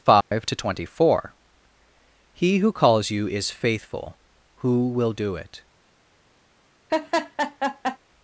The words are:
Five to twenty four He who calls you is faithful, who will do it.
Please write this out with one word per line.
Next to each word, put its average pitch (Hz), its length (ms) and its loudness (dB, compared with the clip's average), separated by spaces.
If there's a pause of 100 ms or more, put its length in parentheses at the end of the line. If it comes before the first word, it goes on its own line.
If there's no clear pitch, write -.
Five 107 440 4
to - 80 -4
twenty - 480 -4
four 139 320 0 (960)
He 185 240 0
who 202 140 2
calls 113 400 2
you 104 160 -2
is 101 240 -4
faithful, - 680 -6 (380)
who 123 320 0
will 120 260 -2
do 104 220 -4
it. - 260 -14 (2500)